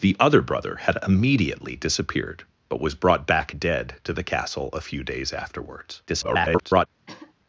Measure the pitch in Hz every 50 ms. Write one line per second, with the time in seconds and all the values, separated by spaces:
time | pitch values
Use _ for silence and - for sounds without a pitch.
0 | - 98 95 - 123 147 147 - - - 65 - - - - - - - - -
1 | - - 98 95 113 131 139 120 87 67 53 - - - 64 69 - 76 - -
2 | 76 - - - - - - - - _ _ _ _ _ 58 58 69 78 71 -
3 | - 90 85 76 73 - 85 80 76 - - 71 - 85 82 65 64 67 - -
4 | _ - 82 78 78 - - 64 - - - - 69 60 - - - - - 71
5 | 65 64 60 64 65 - - - - - - - - 73 76 - - - - -
6 | _ - 85 - - - 85 87 85 82 82 90 _ - 92 92 85 _ _ _
7 | _ - - - - _ _ _ _